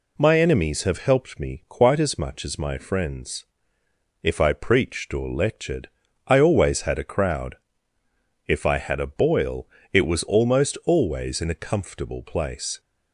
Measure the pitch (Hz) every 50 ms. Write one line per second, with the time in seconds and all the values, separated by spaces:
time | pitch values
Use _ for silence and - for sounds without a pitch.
0 | _ _ _ - 135 156 160 160 165 175 156 104 82 78 73 - - 95 85 -
1 | - - 131 127 _ - - - - - 65 - _ _ - - 120 123 143 156
2 | 156 135 - - 80 67 - - - 85 - - 78 71 69 67 - - 98 95
3 | 87 73 67 65 62 - - - - _ _ _ _ _ _ _ _ _ _ _
4 | _ _ _ _ - 87 85 - 80 76 73 - - - 113 131 117 - - -
5 | - _ - 67 65 64 64 71 92 110 - _ - - 67 65 67 - _ _
6 | _ _ _ _ _ - 131 135 143 170 165 107 78 73 69 - - - 69 67
7 | 73 - - - 98 92 78 67 64 67 - _ _ _ _ _ _ _ _ _
8 | _ _ _ _ _ _ _ _ _ - 78 - - 78 73 71 - - 69 69
9 | 71 69 - - 123 151 170 113 73 65 64 64 - _ _ _ _ _ - 95
10 | - 76 85 80 - - 98 110 117 120 127 135 143 - - - _ - 170 170
11 | 120 82 71 64 64 65 64 - 85 82 82 _ - - - 104 92 - - -
12 | 73 58 64 62 60 - - 87 78 67 65 - - - - - _ _ _ _
13 | _ _